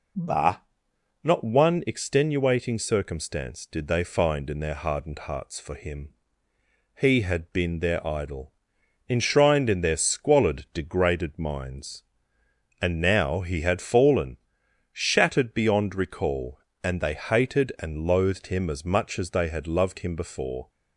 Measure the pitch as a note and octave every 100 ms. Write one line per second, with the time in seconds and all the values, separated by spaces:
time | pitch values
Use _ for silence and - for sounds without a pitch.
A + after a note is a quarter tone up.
0 | _ G3+ E3+ D#2 D#2 F#2 _ _ _ _
1 | _ _ D3 D#3 A#2 B2 D#3+ F3 - -
2 | - C#3 D3+ C#3+ C3 B2 - A2+ - G#2+
3 | - D#2+ - D2+ B1+ - - E2 D2+ E2+
4 | F2+ - E2 D2+ C#2+ D2 D2+ C#2+ E2 D2
5 | D#2 D2 - C#2+ - - - - D#2 C#2+
6 | C#2+ _ _ _ _ _ _ _ _ -
7 | C#3 B2+ F#2 F2 E2 F#2 E2+ E2+ E2+ E2+
8 | D#2+ D2+ C#2+ C2+ C2+ _ _ _ _ _
9 | _ A#2+ - C#3+ C#3+ D3 B2 F#2 E2+ D#2+
10 | - - - C#3+ F#2+ C#2 - F2 D2+ F#2
11 | F2 F2 E2 - D#2 C#2 C2 C2+ - -
12 | _ _ _ _ _ _ _ _ F2+ E2
13 | E2+ G#2+ C#2+ E2+ F2 F2 E2 F2+ - A#2+
14 | C#3+ B2 C2+ A#1+ _ _ _ _ _ -
15 | - - E3+ - A#2+ A2+ A2 G#2 G#2 F#2
16 | F#2 - F2 C2+ B1+ - _ _ F#2 F2+
17 | D2+ D2+ - A2+ C3 C#3+ C3 - D#2+ D2+
18 | E2 F2+ F#2+ F#2+ - F#2 F2 C#2+ E2+ G2+
19 | - - F2+ F#2+ E2+ D#2+ D2+ E2 F#2+ -
20 | F#2 D#2+ - - C2 B1+ - _ _